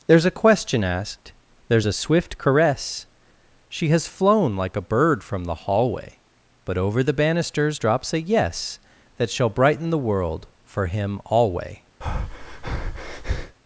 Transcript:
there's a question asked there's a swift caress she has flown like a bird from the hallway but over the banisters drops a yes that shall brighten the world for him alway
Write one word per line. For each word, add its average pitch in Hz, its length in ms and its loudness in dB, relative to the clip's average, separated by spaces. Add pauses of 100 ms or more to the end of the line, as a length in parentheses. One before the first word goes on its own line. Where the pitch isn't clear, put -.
there's 165 180 6
a 180 60 4
question 190 520 2
asked 90 480 -4 (360)
there's 113 200 4
a 104 80 0
swift - 440 0
caress 143 680 0 (640)
she 165 200 -2
has 160 180 2
flown 190 480 2
like 95 220 -4
a 101 40 -2
bird 123 440 2
from 90 200 -6
the 85 220 -6
hallway 101 520 -2 (460)
but 92 120 -2
over 104 260 0
the 143 100 2
banisters 151 680 0
drops 113 340 -2
a 160 80 -2
yes 165 580 -2 (380)
that 117 140 -2
shall 123 180 0
brighten 135 420 2
the 156 140 0
world 90 440 -2 (180)
for 98 220 -4
him 101 360 -4
alway 101 600 -2 (1800)